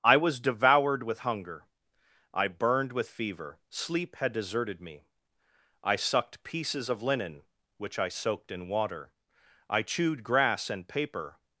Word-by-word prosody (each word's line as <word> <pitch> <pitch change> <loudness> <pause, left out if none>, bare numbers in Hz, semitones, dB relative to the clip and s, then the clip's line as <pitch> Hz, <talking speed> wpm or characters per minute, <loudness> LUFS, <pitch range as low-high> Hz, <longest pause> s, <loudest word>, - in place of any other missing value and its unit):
I - - +11
was 155 -3 +2
devoured 130 +2 +6
with 115 -1 -4
hunger; 105 -8 -5 0.7
I 95 0 +3
burned 125 +8 +1
with 125 - -2
fever; 105 -6 -7
sleep 170 +1 -3
had 130 -4 -1
deserted 110 -3 -3
me; 75 -4 -15 0.8
I - - +4
sucked - - 0
pieces 150 -6 -4
of 115 -3 -2
linen 110 - -1 0.3
which - - -7
I - - +1
soaked - - -3
in 90 0 -8
water; 105 +1 -3 0.6
I - - +3
chewed 160 -7 -1
grass 130 +5 +3
and 90 -3 -7
paper. 145 +1 -4
120 Hz, 145 wpm, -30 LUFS, 100-140 Hz, 0.8 s, I